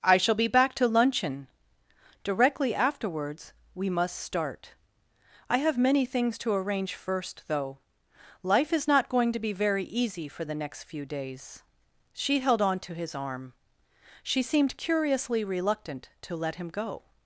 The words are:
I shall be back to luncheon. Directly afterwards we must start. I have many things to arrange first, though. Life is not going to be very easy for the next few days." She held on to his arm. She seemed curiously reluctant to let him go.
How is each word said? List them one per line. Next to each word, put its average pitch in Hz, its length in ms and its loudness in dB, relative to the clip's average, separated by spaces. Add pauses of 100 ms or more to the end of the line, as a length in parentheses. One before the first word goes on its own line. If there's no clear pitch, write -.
I 185 140 8
shall 208 180 2
be 226 120 2
back 254 280 4
to 247 120 2
luncheon. 220 600 2 (760)
Directly 247 500 2
afterwards 160 800 -4 (220)
we 190 140 -2
must 180 280 0
start. - 560 -6 (720)
I 247 100 2
have 285 200 2
many 262 280 4
things 240 340 -2
to 226 140 -2
arrange 190 420 -2
first, - 520 -6
though. 139 320 -4 (640)
Life 214 320 2
is 311 140 0
not 277 220 4
going 240 220 2
to 226 80 -4
be 208 140 -2
very 196 300 0
easy 202 440 -4
for - 160 -8
the 151 120 -4
next 151 300 -6
few 143 200 -8
days." 135 580 -10 (500)
She - 260 0
held 254 220 4
on 190 180 2
to 170 160 -10
his 165 180 -6
arm. 131 400 -6 (720)
She - 180 0
seemed 277 360 2
curiously 277 680 0
reluctant 185 680 -2 (140)
to 175 120 -6
let 160 200 -4
him 170 140 -8
go. 208 340 -8 (220)